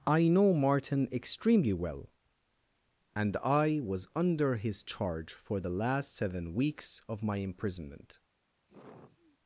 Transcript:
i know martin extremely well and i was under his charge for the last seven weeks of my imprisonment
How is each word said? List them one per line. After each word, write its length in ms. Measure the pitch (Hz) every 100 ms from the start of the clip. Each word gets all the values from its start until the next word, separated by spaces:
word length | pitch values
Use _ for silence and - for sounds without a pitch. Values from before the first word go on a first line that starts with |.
| -
i 200 | 156 165
know 260 | 180 202
martin 540 | 165 135 139 - 139 135
extremely 600 | 123 - - 220 226 123
well 360 | 90 85 71 - _ _ _ _ _ _ _ _ _ _
and 220 | 104 104 90
i 420 | 123 147 156 151
was 240 | 110 95 -
under 400 | 156 180 160 143
his 260 | 117 110 101
charge 520 | - - 98 82 80
for 260 | - - 98
the 100 | 90
last 480 | 90 117 135 139
seven 380 | - 101 90 85
weeks 480 | 90 147 - - - -
of 120 | 107
my 160 | 107 101
imprisonment 840 | 98 92 104 85 71 71 - - _ _ _ _ _ - - - - _ 330 277